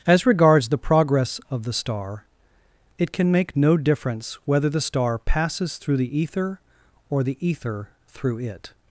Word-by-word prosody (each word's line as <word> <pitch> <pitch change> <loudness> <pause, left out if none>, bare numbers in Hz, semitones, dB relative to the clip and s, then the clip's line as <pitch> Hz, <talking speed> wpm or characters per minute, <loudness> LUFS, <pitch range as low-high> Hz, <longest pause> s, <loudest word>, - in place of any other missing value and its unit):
As 175 +1 +6
regards 160 - +6
the 150 - 0
progress 140 -6 +2
of 125 -4 -4
the 120 +1 -5
star, 105 -2 -5 0.7
it 175 -3 -1
can 180 -1 +1
make 180 -1 +1
no 150 +4 +5
difference 130 -7 -2
whether 145 0 +2
the 155 +1 -1
star 125 -4 -1
passes 160 - -3
through 140 -2 -1
the 130 +3 -2
ether 190 +3 -3 0.5
or 140 -1 +1
the 135 0 -3
ether 115 - -5 0.2
through 125 -4 -4
it. 110 -8 -10
145 Hz, 160 wpm, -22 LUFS, 120-165 Hz, 0.7 s, As